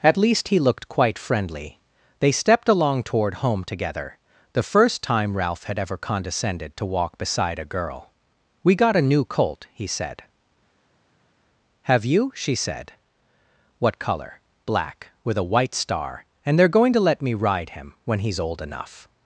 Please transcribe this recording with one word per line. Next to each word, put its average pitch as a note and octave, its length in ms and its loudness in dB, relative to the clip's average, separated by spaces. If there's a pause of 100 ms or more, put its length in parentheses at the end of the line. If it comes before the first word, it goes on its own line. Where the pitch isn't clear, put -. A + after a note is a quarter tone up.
At D#3 140 6
least A3 300 2
he G3 120 4
looked B2+ 300 2
quite A#2 300 2
friendly. D#2+ 600 -4 (400)
They C#3+ 120 4
stepped - 360 2
along D3 360 2
toward G#2+ 320 -2
home G#2+ 280 0
together, E2 540 -8 (360)
the B2 100 0
first A3+ 380 2
time G#2+ 360 -2
Ralph F2 280 -4
had G2+ 120 -6
ever F#2+ 200 -6
condescended F2+ 800 -6
to - 80 -6
walk F2+ 340 -4
beside F2 400 -4
a D#2+ 60 -8
girl. D#2 460 -8 (520)
"We F3+ 100 6
got A3 220 2
a D3+ 120 4
new C#3 180 4
colt," E2 460 -2
he G#2 160 -10
said. - 360 -8 (1600)
"Have B2 200 2
you?" G3 300 0
she - 220 -4
said. - 380 -8 (840)
"What A#2 220 0
color?" D2+ 400 -6 (260)
"Black, - 460 -4 (120)
with G#2+ 140 0
a F2+ 120 -2
white B2 240 2
star, D2 520 -6 (180)
and D3 140 2
they're F#3 220 6
going B3 140 4
to A#3 60 2
let E3+ 220 2
me B2+ 120 0
ride G2 360 0
him C#2+ 240 -16 (100)
when A2 160 0
he's F#2+ 200 -2
old E2 200 -4
enough." - 480 -12 (180)